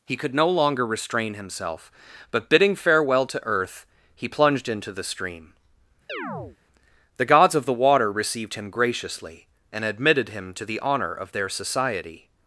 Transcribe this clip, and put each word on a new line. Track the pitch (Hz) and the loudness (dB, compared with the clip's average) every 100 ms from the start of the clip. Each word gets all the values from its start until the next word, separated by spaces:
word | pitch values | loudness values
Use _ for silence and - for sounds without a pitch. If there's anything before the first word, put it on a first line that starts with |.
He | - 127 | -6 -6
could | 147 | -2
no | 135 165 | 2 2
longer | 180 147 131 | 4 2 2
restrain | 120 110 - 117 110 | -2 -4 -2 -4 -4
himself, | 104 95 - 90 80 - _ - - - | -8 -12 -8 -8 -8 -14 _ -20 -20 -4
but | 113 - | -4 4
bidding | 156 202 | 6 6
farewell | 196 175 160 143 131 131 | 4 4 4 6 2 2
to | - | -4
earth, | - 101 92 - _ _ _ | -2 -2 -2 -8 _ _ _
he | _ 120 | _ -8
plunged | - 147 139 - | 4 4 4 -2
into | 107 101 | -6 -6
the | 95 | -8
stream. | - - 92 85 78 _ _ _ _ _ - - - - - - _ _ _ _ _ - | -8 -8 -8 -10 -18 _ _ _ _ _ -14 -10 -8 -10 -12 -18 _ _ _ _ _ -6
The | 127 | 4
gods | 151 185 156 | 6 6 4
of | 131 | -2
the | |
water | 120 131 139 107 | 2 4 4 2
received | 101 104 117 110 | -2 -4 -6 -8
him | - 104 | -10 -8
graciously, | 104 120 117 90 - 85 80 _ _ _ | -2 0 -2 -8 -12 -14 -18 _ _ _
and | 107 | -6
admitted | 110 104 147 147 107 | -6 0 2 2 0
him | 107 92 | -8 -10
to | 90 107 | -10 -8
the | 110 | -4
honor | 135 139 87 | -2 -2 -2
of | 85 95 | -6 -8
their | 107 95 | -4 -4
society. | - 98 131 131 98 82 80 _ _ | -6 -6 -2 -2 -4 -8 -18 _ _